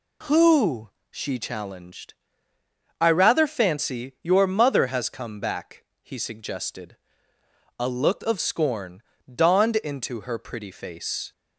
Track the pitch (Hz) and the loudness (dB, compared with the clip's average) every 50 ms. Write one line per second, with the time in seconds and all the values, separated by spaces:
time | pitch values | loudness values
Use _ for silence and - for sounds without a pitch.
0 | _ _ _ _ - - 285 320 330 339 320 294 240 170 131 110 110 - _ _ | _ _ _ _ -2 2 4 6 6 6 6 6 4 2 0 -4 -8 -16 _ _
1 | _ _ - - - 143 131 120 - - 127 110 104 98 95 90 90 90 87 - | _ _ -12 -8 -4 -4 -4 -4 -4 -6 -6 -6 -6 -8 -10 -12 -14 -16 -16 -16
2 | - - _ _ _ _ _ _ _ _ _ _ _ _ _ _ _ _ _ _ | -18 -18 _ _ _ _ _ _ _ _ _ _ _ _ _ _ _ _ _ _
3 | 165 170 165 170 185 214 254 320 311 277 - - 226 185 151 143 - - 135 120 | 2 4 6 6 6 6 6 4 2 0 2 0 2 2 2 -2 -4 -6 -6 -6
4 | 120 135 _ _ _ 165 180 190 196 185 190 202 233 262 214 185 139 117 127 127 | -6 -8 _ _ _ 2 4 4 4 2 4 4 4 4 4 2 2 2 0 -4
5 | 117 - - - 123 113 107 104 101 107 95 90 - _ - - _ _ _ _ | -4 -6 -8 -8 -10 -8 -8 -6 -4 -4 -4 -6 -8 _ -20 -20 _ _ _ _
6 | _ - 135 117 - - 110 110 104 - 98 92 - - - 95 90 87 - _ | _ -12 -10 -8 -8 -10 -10 -10 -8 -8 -8 -6 -8 -10 -10 -12 -14 -14 -18 _
7 | _ _ _ _ _ _ _ _ _ _ _ _ _ _ _ - 123 127 123 123 | _ _ _ _ _ _ _ _ _ _ _ _ _ _ _ -4 -4 -2 -2 0
8 | 135 170 202 - - 226 220 175 - - - - 160 139 120 104 95 90 90 104 | 0 0 0 0 -2 -2 -2 -2 -4 -6 -2 0 0 0 0 -4 -6 -10 -12 -18
9 | _ _ _ _ _ - 123 117 165 170 185 196 214 233 214 220 - 151 143 135 | _ _ _ _ _ -18 -2 2 4 4 6 4 4 2 0 -2 -4 -4 -8 -6
10 | - - 127 110 95 123 120 113 _ - - 113 104 98 92 - - 92 85 82 | -6 -6 -8 -8 -6 -6 -8 -6 _ -10 -10 -8 -8 -10 -12 -10 -10 -10 -10 -8
11 | - - - - - - _ _ _ _ _ | -8 -8 -8 -8 -8 -12 _ _ _ _ _